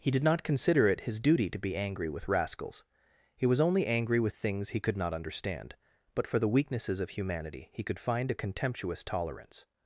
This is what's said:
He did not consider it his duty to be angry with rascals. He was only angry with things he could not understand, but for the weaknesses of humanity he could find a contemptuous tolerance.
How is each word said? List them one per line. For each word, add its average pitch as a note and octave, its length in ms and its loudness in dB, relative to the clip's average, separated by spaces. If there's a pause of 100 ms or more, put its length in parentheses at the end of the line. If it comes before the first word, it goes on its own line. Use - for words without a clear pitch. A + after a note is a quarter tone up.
He - 80 0
did C3 140 2
not D#3 180 4
consider C3+ 460 4
it F#2+ 140 4
his A2 180 -4
duty C#3 320 4
to G2 80 -6
be F#2+ 160 -2
angry F#2 340 -2
with C#2+ 180 -6
rascals. - 560 -2 (540)
He - 80 0
was B2 160 4
only F3+ 240 4
angry A#2 340 2
with A2 140 2
things G2+ 360 -4
he A2 100 -2
could G2+ 180 0
not F2 160 -2
understand, D#2+ 640 -6 (400)
but B2+ 100 0
for - 140 0
the A2 80 2
weaknesses A2+ 520 0
of F#2 120 -4
humanity E2 600 -6
he - 120 -8
could - 160 -4
find B2 320 -2
a A2+ 40 0
contemptuous G2 680 -4
tolerance. - 640 -6 (200)